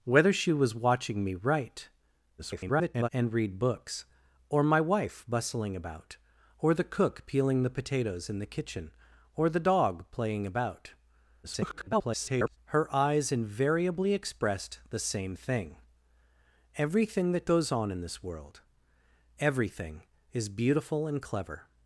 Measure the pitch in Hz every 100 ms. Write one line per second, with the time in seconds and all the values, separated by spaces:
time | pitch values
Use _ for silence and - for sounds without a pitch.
0 | - 135 180 196 - 151 131 113 120 123
1 | - 104 98 92 113 156 117 - - _
2 | _ _ _ - - 95 92 147 170 120
3 | 117 131 120 113 107 95 123 104 - -
4 | - _ _ _ _ 147 147 156 160 208
5 | 110 - - 117 - 120 104 92 82 80
6 | _ - _ _ _ _ 156 165 175 -
7 | 180 - - 135 135 131 127 127 127 135
8 | 110 87 87 101 104 - - 95 78 -
9 | - - _ - 165 170 170 185 113 87
10 | - - 110 107 101 95 120 - - -
11 | _ _ _ _ - - - - - 208
12 | 123 110 - 127 110 _ - 151 156 135
13 | 139 151 135 127 110 104 139 165 180 175
14 | 190 202 - - 107 95 - - - 107
15 | - 107 95 92 - 127 80 76 _ _
16 | _ _ _ _ _ _ _ - 151 202
17 | 220 - 180 175 - 165 147 123 107 90
18 | 85 - 92 80 71 - _ _ _ _
19 | _ _ _ - 147 131 104 - 82 78
20 | - _ _ 123 107 101 120 147 - 151
21 | 156 143 - 104 87 76 - _